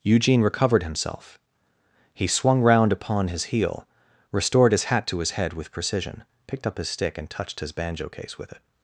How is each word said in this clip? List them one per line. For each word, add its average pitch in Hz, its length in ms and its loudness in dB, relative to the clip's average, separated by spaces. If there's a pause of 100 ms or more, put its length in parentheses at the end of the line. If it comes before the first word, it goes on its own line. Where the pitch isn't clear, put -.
Eugene 117 380 4
recovered 113 400 2
himself. 78 560 -8 (760)
He - 120 -4
swung 131 360 2
round 117 300 6
upon 101 360 -2
his 90 180 -6
heel, 90 400 -2 (460)
restored 120 400 4
his 101 140 2
hat 117 220 0
to 90 120 -4
his 82 120 -4
head 87 220 -4
with 80 180 -10
precision, - 520 -6 (220)
picked - 200 -10
up 104 100 -4
his 85 140 -6
stick - 260 -4
and 80 140 -10
touched - 300 -8
his 73 120 -8
banjo 82 380 -6
case - 280 -14
with - 140 -14
it. - 80 -20 (240)